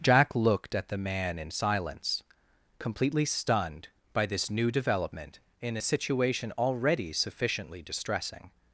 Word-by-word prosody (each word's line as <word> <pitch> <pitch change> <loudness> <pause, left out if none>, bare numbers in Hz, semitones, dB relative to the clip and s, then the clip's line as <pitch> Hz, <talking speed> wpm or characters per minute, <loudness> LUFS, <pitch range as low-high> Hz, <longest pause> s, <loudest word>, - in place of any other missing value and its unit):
Jack 135 -1 +8
looked 115 -5 +2
at - - -2
the 100 - -3
man 95 -3 -2
in 80 0 -8
silence, 100 - 0 0.6
completely 130 +7 +1
stunned 100 - 0 0.2
by 105 - +3
this 100 -2 -1
new 115 +3 +1
development 135 +1 -1 0.2
in 120 -2 -3
a 110 - -3
situation 130 -5 +1
already 125 - +1
sufficiently - - -1
distressing. - - -4
115 Hz, 130 wpm, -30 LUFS, 95-130 Hz, 0.6 s, Jack